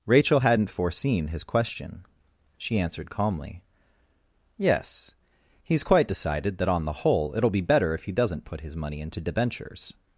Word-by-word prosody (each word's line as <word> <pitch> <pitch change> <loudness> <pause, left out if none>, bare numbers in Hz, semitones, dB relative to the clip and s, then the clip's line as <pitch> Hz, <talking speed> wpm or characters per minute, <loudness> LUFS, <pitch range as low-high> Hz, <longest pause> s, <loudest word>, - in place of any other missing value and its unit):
Rachel 140 +4 +6
hadn't 115 -6 +4
foreseen 90 - -1
his 80 -1 -5
question. 115 -1 -3 0.5
She 115 - -2
answered 85 -2 -4
calmly: 95 -3 -4 0.9
"Yes. - - 0 0.5
He's - - +2
quite - - +5
decided 90 +6 -2
that 90 - 0
on 90 -3 +1
the 75 0 -6
whole 75 -1 +2
it'll 115 +1 +3
be 100 - 0
better 80 -2 +3
if - - -7
he 100 - -6
doesn't 95 -7 0
put 80 - -11
his 80 0 -11
money 75 -2 -6
into 80 +2 -7
debentures." 115 +8 -4
90 Hz, 160 wpm, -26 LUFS, 80-115 Hz, 0.9 s, Rachel